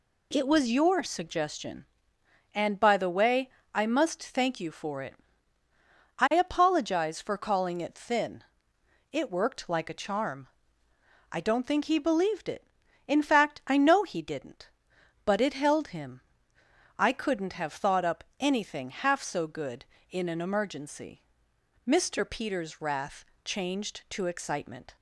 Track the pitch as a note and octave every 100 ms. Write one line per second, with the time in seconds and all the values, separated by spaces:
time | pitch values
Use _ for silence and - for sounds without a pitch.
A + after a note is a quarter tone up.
0 | _ _ _ - C4+ D#4 B3 B3 E4 F#4
1 | - - E3 E3 D3+ - C3+ - - _
2 | _ _ _ _ _ G#3 G#3 G3 A3 G3+
3 | F#3 F3 A3+ B3+ C4 _ _ - A3 B3
4 | D#4+ - - - B3+ B3+ E3 - D#3 C#3
5 | C3+ - _ _ _ _ _ _ _ _
6 | _ - C4+ E4 F4 - F4+ F4+ G#3 F3+
7 | D#3 D#3+ - G3 - G3 F#3 F3 D#3+ -
8 | - A#3 D#3+ E3 _ _ _ _ _ _
9 | _ D4 C4 F3+ A3+ - - E3 D#3+ D#3+
10 | - G3+ G#3 C3+ C3 _ _ _ _ _
11 | _ _ _ E3+ F#3+ A#3 B3+ D4 C#4+ D#4
12 | D#4 D#4+ G4 G4 - - _ _ _ _
13 | - D4 D4 D4 D4 - - C#4 C#4 F#4+
14 | F#4 E3 D#3 C#3+ - - - _ _ _
15 | _ _ - G3 C4+ C4+ D4 D#4 D4 E3
16 | C3+ B2+ _ _ _ _ _ _ _ -
17 | A3 C4 - A3+ F#3+ - D#3 - G3+ F#3+
18 | F3 D#3+ - _ C#4 C4 F#3+ D3+ B2+ -
19 | C4+ C#4 - F3+ D#3+ D#3 C#3 B2 - _
20 | _ F3+ F3+ E3 F3+ G#3 G3+ C#3 D3 -
21 | G2 - _ _ _ _ _ _ - E4
22 | - - G3+ - A3 F#3 D#3+ - D3+ C#3+
23 | C#3 - - _ - - F3+ F#3 G#3 -
24 | _ - F3+ F3 - D3 - B2+ - _